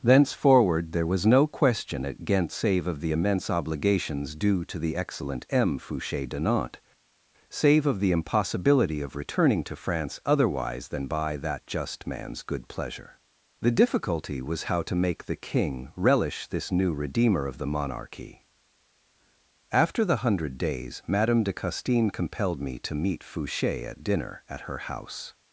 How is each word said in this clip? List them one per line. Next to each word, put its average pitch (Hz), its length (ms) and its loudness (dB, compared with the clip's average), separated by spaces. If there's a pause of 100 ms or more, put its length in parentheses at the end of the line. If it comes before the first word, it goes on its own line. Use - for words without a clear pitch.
Thenceforward, 117 880 6
there 85 120 2
was 90 200 0
no 127 200 8
question 117 600 0
at 69 200 -6
Ghent 95 260 0
save 90 360 0
of 78 140 -4
the 80 100 0
immense 92 380 0
obligations 78 840 0
due 92 300 0
to - 140 -8
the 78 160 -2
excellent 71 560 -6
M. 107 260 0
Fouché 69 500 -6
de 71 120 -6
Nantes, 82 420 -2 (680)
save 151 380 2
of 117 140 0
the 95 120 4
impossibility 92 920 2
of 71 120 -6
returning 101 500 2
to 76 120 -8
France 80 520 -4
otherwise 67 640 0
than 69 180 -4
by 78 280 -2
that 73 320 -6
just - 400 -6
man's 58 340 -8
good - 280 -6
pleasure: 62 500 -8 (400)
the 120 120 2
difficulty 101 680 2
was 78 300 -4
how 87 100 2
to 90 140 -4
make 90 300 0
the 85 100 -4
King 71 600 -4
relish 92 500 0
this - 240 -4
new 90 220 2
redeemer 73 520 2
of 65 120 -6
the 71 100 -4
Monarchy. 60 800 -6 (1300)
After 160 320 2
the 131 180 0
Hundred 82 340 0
Days, 67 480 -4
Madame 110 380 2
de 98 80 2
Custine 113 600 0
compelled 90 500 -2
me 65 180 -4
to - 160 -6
meet 82 280 0
Fouché 73 600 -4
at 57 200 -12
dinner 71 440 -2
at - 220 -10
her 67 60 -6
house. - 560 -10 (200)